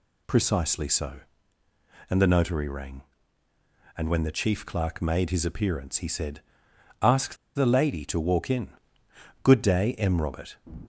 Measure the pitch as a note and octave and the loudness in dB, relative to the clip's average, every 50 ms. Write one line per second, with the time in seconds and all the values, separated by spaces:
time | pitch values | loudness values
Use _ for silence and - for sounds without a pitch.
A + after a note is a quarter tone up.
0 | _ _ _ _ _ - - A#2+ - - G#2+ F2+ E2 - - - D2+ C#2+ - - | _ _ _ _ _ 2 2 2 2 2 0 0 0 -2 -2 -4 -2 -2 -2 -4
1 | D#2 C2+ C2 C#2 - _ _ _ _ _ _ _ _ _ _ _ _ _ - - | -4 -6 -10 -16 -20 _ _ _ _ _ _ _ _ _ _ _ _ _ -20 -20
2 | - _ F#2 F#2+ G2 F2+ F2+ F2 E2+ E2 F2 D#2 D2 C#2+ C#2 C#2 C2+ C2+ C2+ C2+ | -6 _ 2 4 6 6 6 4 4 2 -2 -4 -4 -6 -6 -8 -10 -12 -14 -16
3 | - _ _ _ _ _ _ _ _ _ _ _ _ _ _ _ _ - _ - | -18 _ _ _ _ _ _ _ _ _ _ _ _ _ _ _ _ -18 _ -6
4 | D#2+ D#2+ E2+ E2 D#2 D#2 - - - A2 G#2 - - - - F2+ D#2+ D#2+ - - | -2 0 0 0 0 -2 -4 -2 -2 -2 -2 -2 -6 -6 -4 -4 -4 -4 -4 -4
5 | - D#2+ E2 F#2 F#2 E2 F#2 F2 D#2 E2+ - - G#2+ G2 E2+ C#2 C2+ C#2 - - | -2 0 0 0 0 0 0 -2 -2 -2 -2 -2 -2 -2 -2 -4 -6 -8 -8 -6
6 | - E2+ - - D#2+ D2 D2 - _ _ _ _ _ _ _ _ _ _ - _ | -6 -6 -4 -4 -6 -6 -8 -12 _ _ _ _ _ _ _ _ _ _ -6 _
7 | - A2 C3 C3 - - - _ _ _ _ C#3 C3+ A#2+ A#2 B2+ D#3 D3 G#2+ D#2 | 2 2 2 2 -2 -6 -12 _ _ _ _ 0 2 2 4 2 2 0 -2 -6
8 | C#2+ - - F2 D#2+ E2+ F2+ E2+ - - C3 B2+ G2 D2+ - _ _ _ _ _ | -6 -4 -4 -2 0 2 0 0 0 -2 -4 -4 -4 -8 -12 _ _ _ _ _
9 | _ _ _ - - - _ _ _ C3+ C3+ A#2 - G2+ F2+ F2+ G2+ A#2 - - | _ _ _ -20 -20 -20 _ _ _ 6 6 6 6 2 2 2 0 -2 -2 0
10 | G#2+ F#2 F2+ E2 D2+ C#2+ - - - - - _ _ - - - - | 0 2 2 2 0 -2 -6 -10 -14 -16 -18 _ _ -16 -16 -14 -14